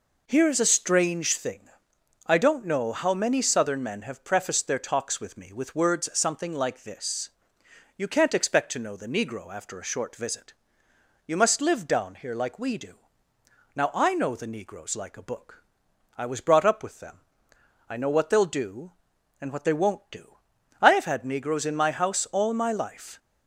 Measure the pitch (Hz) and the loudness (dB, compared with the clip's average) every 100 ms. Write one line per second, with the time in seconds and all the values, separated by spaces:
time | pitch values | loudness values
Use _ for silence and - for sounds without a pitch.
0 | _ _ _ 277 330 240 220 - - 180 | _ _ _ 4 4 2 2 2 4 2
1 | 175 170 156 - 131 95 - _ _ _ | 4 -2 -4 -4 -6 -10 -20 _ _ _
2 | _ _ - 165 254 302 196 143 113 113 | _ _ 2 4 4 2 -2 0 0 0
3 | 175 190 226 262 - 180 147 139 120 104 | 0 0 0 0 2 2 2 0 -4 -8
4 | 110 131 - 185 - - - 131 - 139 | -10 -14 0 0 2 -4 0 -4 0 -2
5 | - - 98 - 90 104 131 151 170 175 | -2 -8 -8 -14 -16 -10 -6 0 0 0
6 | - - 165 151 175 156 127 - 110 - | -4 -2 -2 -4 -8 -2 -4 -4 -18 -10
7 | - - - _ _ _ _ - _ - | -8 -8 -10 _ _ _ _ -20 _ -10
8 | 196 285 320 196 - 160 - 139 110 101 | -2 2 4 2 2 2 2 -10 -8 -10
9 | 107 170 202 110 87 101 - 95 - 131 | -4 -2 -2 -6 -10 -12 -12 -12 -6 -4
10 | 110 - 113 - - _ _ _ _ _ | -6 -6 -8 -8 -12 _ _ _ _ _
11 | _ _ - 165 226 - 294 302 156 131 | _ _ -6 2 2 4 0 0 0 0
12 | 95 95 131 117 123 - 262 202 92 - | 0 -12 -8 -4 -4 -4 -6 -6 -10 -18
13 | _ _ _ _ _ _ _ - 143 190 | _ _ _ _ _ _ _ -2 -2 2
14 | 320 370 175 120 113 110 95 92 78 107 | 2 2 -2 -2 -8 -10 -12 -14 -8 -8
15 | 95 - 101 120 - - _ _ _ _ | -8 -12 -10 -10 -10 -20 _ _ _ _
16 | _ - 123 131 - 156 196 214 113 - | _ -8 -6 -4 6 6 6 0 -8 -14
17 | 82 90 _ _ _ _ _ _ _ 117 | -18 -18 _ _ _ _ _ _ _ -4
18 | 139 151 156 214 185 147 104 104 180 _ | 2 2 4 4 4 0 -4 -8 -16 _
19 | _ _ _ _ 139 139 165 156 196 190 | _ _ _ _ -8 -2 0 2 2 0
20 | _ - - _ _ _ _ _ 220 370 | _ -20 -20 _ _ _ _ _ 6 6
21 | - 135 127 135 139 156 151 151 156 151 | 2 -4 -2 -4 -2 -2 -2 0 0 0
22 | 185 190 - 190 214 226 233 208 107 - | -2 -2 -2 0 0 0 -2 -2 -6 -10
23 | - - _ _ | -20 -20 _ _